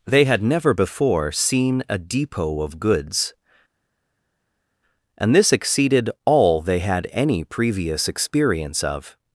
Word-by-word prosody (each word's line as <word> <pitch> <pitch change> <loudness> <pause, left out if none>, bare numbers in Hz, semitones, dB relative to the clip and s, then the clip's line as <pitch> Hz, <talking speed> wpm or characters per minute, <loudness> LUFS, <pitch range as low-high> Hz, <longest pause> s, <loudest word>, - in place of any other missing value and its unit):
They 140 +3 +5
had 125 -6 +1
never 155 +8 +2
before 95 -2 -1
seen 130 0 +1
a 105 - -3
depot 85 - -5
of 75 +1 -8
goods, 90 -9 -1 1.8
and - - +1
this - - +6
exceeded 135 -4 +2 0.2
all 110 - +4
they 90 +2 -2
had 90 -1 -3
any 135 - -1
previous 90 -4 -3
experience 80 - -1
of. - - -7
105 Hz, 120 wpm, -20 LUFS, 80-135 Hz, 1.8 s, this